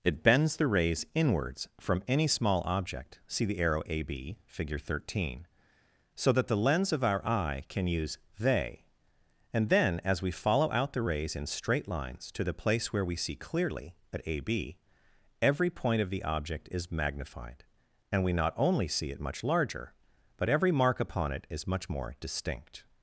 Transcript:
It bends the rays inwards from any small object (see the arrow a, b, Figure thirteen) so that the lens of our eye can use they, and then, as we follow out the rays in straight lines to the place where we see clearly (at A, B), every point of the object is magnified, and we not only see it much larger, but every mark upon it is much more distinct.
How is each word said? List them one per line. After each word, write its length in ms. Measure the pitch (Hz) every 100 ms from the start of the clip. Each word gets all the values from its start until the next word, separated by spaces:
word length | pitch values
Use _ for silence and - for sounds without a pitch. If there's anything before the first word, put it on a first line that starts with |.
It 200 | 90 76
bends 340 | 117 131 156 -
the 80 |
rays 400 | 147 98 85 82 -
inwards 540 | 156 160 85 64 65 - -
from 220 | - 92 -
any 180 | 139
small 380 | 156 - 110 92
object 540 | 87 92 90 65 - - -
(see 180 | -
the 140 | 107 92
arrow 240 | 85 78 -
a, 160 | 80
b, 360 | 73 69 69 -
Figure 340 | _ - 76 76
thirteen) 720 | - 76 - 110 78 62 - _ _ _ _ _ _
so 160 | - 139
that 160 | 123 123
the 100 | 107
lens 360 | 117 165 196
of 100 | 143
our 180 | 120 98 120
eye 380 | 113 80 67 -
can 220 | 107 90
use 300 | 82 78 - _ -
they, 460 | 120 110 60 60 _ _ _ _ _ _ _
and 180 | 117 110
then, 300 | 196 127 85
as 180 | 95 90
we 80 | 92
follow 400 | - 107 117 156
out 220 | 117 143
the 100 | 127
rays 320 | 113 76 78
in 120 | 73 73
straight 420 | - - 135 -
lines 420 | 82 64 - -
to 140 | -
the 100 | 90
place 380 | 82 110 113 -
where 120 | 104
we 120 | 90 85
see 180 | -
clearly 640 | - - 165 175 67 71 - _
(at 100 | 135
A, 140 | - 78
B), 400 | 67 110 65 - _ _ _ _ _ _
every 260 | 120 147 175
point 320 | - 123 113
of 100 | 95
the 120 | 95
object 460 | 78 78 76 78 -
is 220 | 90 87
magnified, 720 | 80 73 71 67 - 60 60 - _ _ _ _
and 100 | 98
we 100 | 92
not 220 | 87 80 -
only 300 | 147 175 85
see 240 | - 73
it 80 | 69
much 240 | 69 -
larger, 520 | 117 170 143 - 58 _ _ _ _ _
but 120 | 101
every 220 | 147 185
mark 300 | 147 127 123
upon 320 | 117 98 76
it 120 | 69 -
is 160 | 78 -
much 220 | 92 -
more 260 | 71 58 62
distinct. 640 | 76 - - 60 - - - _